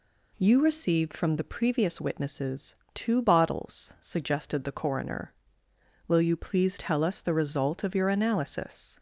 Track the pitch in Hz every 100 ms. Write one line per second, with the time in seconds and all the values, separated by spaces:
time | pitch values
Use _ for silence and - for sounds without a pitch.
0 | _ _ _ _ 185 254 311 311 - 165
1 | 160 - 160 151 - - 233 247 185 -
2 | 147 - 143 - 135 135 - - _ -
3 | - 240 226 170 165 - - - - -
4 | - 170 135 147 - 147 135 - 151 135
5 | 127 - - _ _ _ _ _ _ _
6 | - 170 170 165 - 185 185 - - 151
7 | 160 - - 160 147 147 135 170 190 190
8 | 190 196 226 202 139 - - - - -